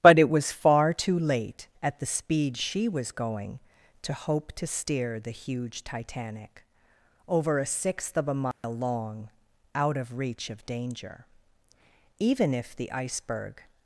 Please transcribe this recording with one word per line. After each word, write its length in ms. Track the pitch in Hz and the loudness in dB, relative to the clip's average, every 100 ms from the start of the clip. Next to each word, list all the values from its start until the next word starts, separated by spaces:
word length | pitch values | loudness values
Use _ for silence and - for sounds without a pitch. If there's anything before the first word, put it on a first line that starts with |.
But 160 | 175 160 | 12 12
it 120 | 143 | 8
was 220 | 156 - | 4 0
far 420 | - 156 147 156 | 2 6 8 6
too 240 | 165 - 180 | 2 0 0
late 500 | 156 127 107 - - _ | 2 0 -2 -10 -20 _
at 160 | 143 - | -4 -4
the 60 | |
speed 520 | - - - 156 143 117 | -4 -4 -2 0 0 -2
she 300 | - 190 226 | -4 -2 -2
was 240 | 160 117 | -2 -6
going 480 | - 113 107 101 120 _ _ _ _ | -6 -4 -4 -8 -12 _ _ _ _
to 120 | - | -8
hope 380 | 139 - 156 - | -6 -2 -2 -2
to 120 | - | -10
steer 540 | 165 - - 143 120 113 | -6 -6 -2 -2 -2 -4
the 120 | 113 | -8
huge 520 | 113 - 127 120 - | -10 -6 -6 -6 -10
Titanic, 800 | - 117 117 127 113 107 107 - _ _ _ _ _ _ - | -10 -10 -10 -10 -8 -10 -16 -20 _ _ _ _ _ _ -2
over 320 | 170 156 147 | 0 2 0
a 80 | 139 | 0
sixth 500 | - 190 - - - | -2 -4 -4 -4 -4
of 100 | 143 | -2
a 60 | |
mile 400 | 139 131 - 117 | -2 -4 -6 -8
long, 560 | 117 123 120 110 107 110 _ _ _ _ | -4 -2 -2 -6 -10 -14 _ _ _ _
out 220 | 143 147 143 | -2 0 -2
of 200 | 120 123 | -6 -6
reach 320 | 135 113 - | -6 -6 -10
of 160 | 104 | -12
danger. 600 | - 120 123 117 95 - - - _ _ _ _ _ _ _ _ | -8 -6 -6 -8 -12 -18 -20 -20 _ _ _ _ _ _ _ _
Even 340 | 220 262 175 | 0 2 2
if 220 | 123 - | 0 -4
the 160 | - 123 | -10 -8
iceberg 680 | 131 127 - - 113 104 - - _ | -6 -6 -8 -6 -8 -8 -16 -20 _